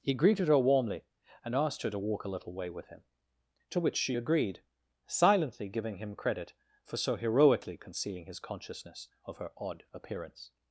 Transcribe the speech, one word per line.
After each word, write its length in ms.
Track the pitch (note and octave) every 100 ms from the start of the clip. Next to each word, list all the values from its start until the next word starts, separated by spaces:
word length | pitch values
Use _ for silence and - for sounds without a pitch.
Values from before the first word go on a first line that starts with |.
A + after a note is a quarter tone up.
He 120 | -
greeted 320 | B2+ F3 G#3 E3+
her 100 | C#3+
warmly 460 | B2+ C3+ A#2 F2 _ _ _ -
and 80 | A#2+
asked 300 | B2+ D#3 -
her 80 | A2+
to 80 | G2+
walk 240 | G#2 G#2
a 60 | G2+
little 240 | F#2+ -
way 180 | F2+ F2+
with 160 | F2 -
him, 160 | F2 _ _ _ _ _ _ _
to 100 | F3+
which 180 | E3+ -
she 200 | -
agreed, 480 | B2 A#2+ D#3+ G#2+ F2+ _ _ _ _ _
silently 640 | - F3+ G#3 C#3+ - G2+
giving 280 | A2 G#2+ F#2+
him 180 | G#2
credit 380 | G2+ B2 G2 E2+ _ _ _
for 120 | - B2
so 200 | - G#2+
heroically 600 | A2+ A#2 D3 A#2 - E2+
concealing 480 | - - G#2+ F2+
his 140 | E2+ F2
consciousness 720 | - G2 - F#2+ F2 - - _
of 140 | - -
her 140 | F2+ -
odd 280 | G2 E2 -
appearance. 580 | - - F#2+ D#2+ - - _ _